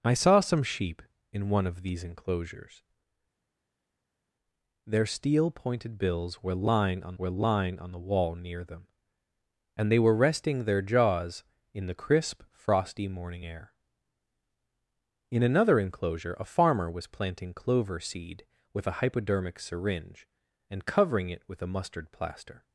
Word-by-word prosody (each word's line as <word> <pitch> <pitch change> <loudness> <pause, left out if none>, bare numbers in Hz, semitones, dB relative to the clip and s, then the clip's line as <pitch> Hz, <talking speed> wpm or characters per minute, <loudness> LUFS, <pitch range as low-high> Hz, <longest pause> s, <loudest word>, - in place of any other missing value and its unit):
I 120 +1 +4
saw 185 +9 +9
some 175 -6 +2
sheep 95 -8 -4 0.3
in 100 0 -4
one 100 -2 +3
of 90 +1 -8
these 90 -2 -5
enclosures. 85 0 -7 2.0
Their 110 0 +2
steel 150 +8 +2
pointed 120 -7 -6
bills 90 -2 -3
were 95 0 -2
lying 100 -1 +2
on 90 +1 -12
were 90 0 -3
lying 95 -1 0
on 90 +1 -13
the 90 - -11
wall 90 -2 0
near 85 0 -9
them, 85 0 -17 0.9
and 110 +1 0
they 115 - +7
were 115 -1 +7
resting 140 +1 +2
their 100 -2 +2
jaws 95 -5 +2 0.3
in 100 -2 -7
the 90 - -6
crisp, 155 - +1
frosty 95 +2 0
morning 90 -2 -9
air. 80 -1 -14 1.6
In 120 -1 +1
another 135 - +6
enclosure 85 -3 -4
a - - -6
farmer 150 - +3
was 85 0 -9
planting 90 -2 -7
clover 115 -9 0
seed 85 +2 -10 0.3
with - - -5
a - - -3
hypodermic 100 -7 -1
syringe, 85 -1 -6 0.4
and 100 -1 -9
covering 110 - +2
it 85 - -9
with 90 -3 -12
a - - -4
mustard 90 -4 -7
plaster. - - -10
95 Hz, 145 wpm, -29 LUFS, 90-115 Hz, 2.0 s, saw